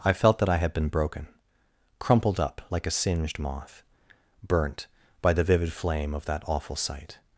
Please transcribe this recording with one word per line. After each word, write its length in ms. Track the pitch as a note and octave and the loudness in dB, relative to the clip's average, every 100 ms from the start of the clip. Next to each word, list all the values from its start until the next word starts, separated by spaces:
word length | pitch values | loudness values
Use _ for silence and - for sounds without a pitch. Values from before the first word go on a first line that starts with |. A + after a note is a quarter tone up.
I 100 | G2 | 2
felt 260 | F#2 - - | 4 4 4
that 100 | F#2+ | 2
I 80 | E2+ | 2
had 160 | E2+ | 0
been 140 | D#2+ D2+ | 0 -2
broken, 400 | D#2 D2+ - D2 _ _ _ _ _ _ _ | 0 -2 -4 -14 _ _ _ _ _ _ _
crumpled 400 | - A#2+ G#2+ F#2 | 2 4 4 0
up 240 | D2 - - | -2 -6 -6
like 160 | E2+ - | -4 -4
a 40 | |
singed 460 | - G2 E2+ D#2 - | -4 -2 -2 -2 -4
moth, 460 | C#2+ C2+ - - _ _ _ _ _ _ - | -6 -8 -12 -20 _ _ _ _ _ _ 0
burnt 400 | F2 D2 C#2+ - _ _ _ | 2 2 -4 -16 _ _ _
by 120 | F2 | 2
the 100 | E2+ | 2
vivid 300 | E2+ F2 E2+ | 4 2 2
flame 420 | - F2 D#2 D2 | -4 -4 -2 -4
of 100 | D2 - | -6 -6
that 180 | D2+ - | -6 -4
awful 300 | D2 - C#2+ | -6 -4 -8
sight. 420 | - C#2 D2+ - _ | -8 -10 -16 -20 _